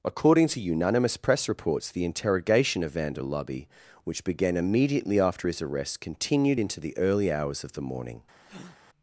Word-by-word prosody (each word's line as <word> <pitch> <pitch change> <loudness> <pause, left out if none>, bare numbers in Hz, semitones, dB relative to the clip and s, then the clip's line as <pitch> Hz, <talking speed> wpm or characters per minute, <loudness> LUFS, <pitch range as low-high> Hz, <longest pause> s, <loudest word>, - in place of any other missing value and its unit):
According 160 +1 +5
to 135 -5 -3
unanimous 95 +7 +1
Press - - +1
reports, - - -3
the 90 0 -3
interrogation 95 - +2
of 80 - -6
van 75 -4 -3
der 65 - -8
Lubbe, 70 -1 -6 0.4
which - - -6
began 90 0 0
immediately 105 +3 +2
after 90 -1 +1
his 85 0 -3
arrest, 70 0 -5
continued 140 -2 +1
into 110 -5 -3
the - - -9
early 95 -1 +2
hours 70 -1 -4
of - - -12
the 75 - -10
morning. 65 -2 -9
90 Hz, 165 wpm, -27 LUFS, 75-110 Hz, 0.4 s, According